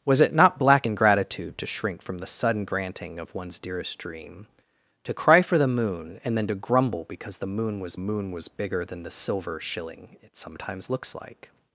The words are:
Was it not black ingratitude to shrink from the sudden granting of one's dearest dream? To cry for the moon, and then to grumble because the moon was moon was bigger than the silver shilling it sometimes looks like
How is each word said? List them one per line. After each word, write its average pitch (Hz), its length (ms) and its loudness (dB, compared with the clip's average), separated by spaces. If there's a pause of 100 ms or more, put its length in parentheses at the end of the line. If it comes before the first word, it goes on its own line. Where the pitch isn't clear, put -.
Was 135 160 4
it 143 140 6
not 175 240 6
black 135 300 6
ingratitude 101 720 2
to - 100 -6
shrink - 340 -4
from 92 180 -8
the 92 80 -6
sudden 110 380 0
granting 92 540 -6
of 82 160 -12
one's 90 240 -8
dearest 90 400 -8
dream? 82 480 -12 (560)
To - 100 -6
cry 165 280 6
for 180 180 2
the 143 80 6
moon, 95 560 -2
and 117 140 0
then 110 100 0
to 101 80 0
grumble 101 540 2
because - 300 -10
the - 80 -6
moon 104 340 -2
was 90 160 -8
moon 98 360 -4
was 82 160 -8
bigger 92 360 -4
than 85 180 -10
the 82 80 -10
silver 87 500 -2
shilling - 600 -10
it - 140 -16
sometimes - 540 -8
looks - 240 -4
like - 360 -16 (240)